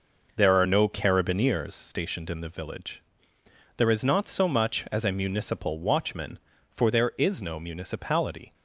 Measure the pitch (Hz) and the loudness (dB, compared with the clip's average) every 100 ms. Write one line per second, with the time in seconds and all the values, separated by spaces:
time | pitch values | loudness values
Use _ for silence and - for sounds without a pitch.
0 | _ _ _ - 101 95 92 98 107 - | _ _ _ 4 6 8 6 4 2 2
1 | 98 95 90 90 127 90 76 - - - | 2 2 2 0 0 0 -4 -10 -10 -8
2 | 82 - 82 82 80 80 76 - - - | -6 -8 -8 -8 -8 -8 -10 -10 -14 -18
3 | _ _ _ _ _ _ _ - 113 110 | _ _ _ _ _ _ _ 0 2 4
4 | 127 180 - - 185 127 110 - - 110 | 2 0 0 0 2 2 0 -2 -4 -2
5 | 104 95 95 95 - - 85 80 90 151 | -2 -2 -2 -2 -4 -4 -4 -2 0 0
6 | - 82 76 - _ _ _ - 117 117 | -2 -8 -10 -10 _ _ _ 0 2 2
7 | 117 - 160 160 87 80 85 82 92 - | 0 0 -2 -2 -6 -6 -8 -8 -8 -8
8 | - 160 117 76 - _ | -4 -2 -2 -8 -16 _